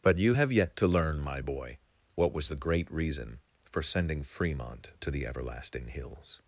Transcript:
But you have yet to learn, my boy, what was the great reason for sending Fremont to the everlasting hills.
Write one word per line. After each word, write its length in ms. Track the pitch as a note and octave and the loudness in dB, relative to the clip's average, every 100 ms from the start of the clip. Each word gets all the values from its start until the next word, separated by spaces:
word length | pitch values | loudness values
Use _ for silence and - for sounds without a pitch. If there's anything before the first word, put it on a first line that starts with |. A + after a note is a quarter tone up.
But 160 | F#2+ E2+ | 4 6
you 160 | A2 | 4
have 220 | B2+ C#3+ | 4 4
yet 240 | A#2 F2 - | 4 2 2
to 100 | F#2 | 4
learn, 320 | F2+ D#2+ D2+ | 4 2 0
my 220 | C#2+ C#2 | -4 -4
boy, 400 | C2+ C2+ B1 A#1+ _ _ _ - | -4 -6 -8 -12 _ _ _ 0
what 180 | E2+ | 0
was 140 | D#2 D2+ | 2 -2
the 80 | C#2+ | -2
great 360 | E2 E2+ E2 | 2 0 0
reason 460 | D#2+ D#2+ C#2 A1 A#1+ _ _ - | -2 -2 -2 -8 -14 _ _ -6
for 100 | F2 | 0
sending 420 | - F#2+ E2+ D2+ | 2 2 2 -2
Fremont 720 | C#2+ - F2 C#2+ A#1 A#1 - - | -6 -2 -2 -2 -6 -10 -16 -8
to 100 | - | -4
the 120 | C#2+ | -2
everlasting 600 | A#1+ B1 B1 A#1 - B1 A#1+ | -4 -4 -8 -8 -8 -8 -8
hills. 540 | - B1 A#1 - - | -10 -10 -14 -16 -18